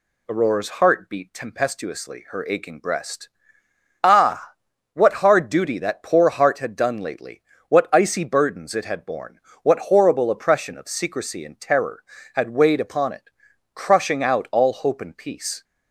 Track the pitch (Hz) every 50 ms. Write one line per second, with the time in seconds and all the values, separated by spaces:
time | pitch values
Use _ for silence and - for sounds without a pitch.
0 | _ _ _ _ _ - 110 113 117 110 107 104 104 - - - 180 185 151 -
1 | - _ 104 95 92 _ _ - 127 113 _ - 139 135 - - - 92 78 -
2 | - - 67 60 _ - - 98 - - 101 98 - 90 80 73 - 87 85 73
3 | - - - - - _ _ _ _ _ _ _ _ _ _ _ _ _ _ _
4 | - 185 202 202 165 113 - - - - _ _ _ _ _ _ _ _ _ 151
5 | 208 214 - - 190 196 208 185 147 107 123 170 190 151 120 90 90 101 - _
6 | - - - 165 170 156 - - 143 143 - - 135 120 101 92 120 123 120 107
7 | 95 80 71 - 64 64 57 _ _ _ _ _ _ _ 147 170 - - - 165
8 | 202 196 - 190 165 117 131 139 147 139 - 90 80 73 - 113 101 - 104 85
9 | _ - - 71 64 - _ _ _ _ - _ _ 147 165 - - - 190 202
10 | 196 180 139 135 123 113 110 - - 165 156 - - - 82 69 - - - -
11 | 175 175 - 135 - - - 92 76 73 76 _ - - 147 135 110 - - -
12 | _ _ - - - - _ 135 120 117 117 127 151 156 156 131 117 - - 151
13 | 143 127 98 - _ _ _ _ _ _ _ _ _ _ _ - - - 196 185
14 | - - 156 135 135 127 127 110 95 - - 117 127 131 123 - - 143 131 -
15 | 104 85 - - - - - - - - - - _ _ _ _ _ _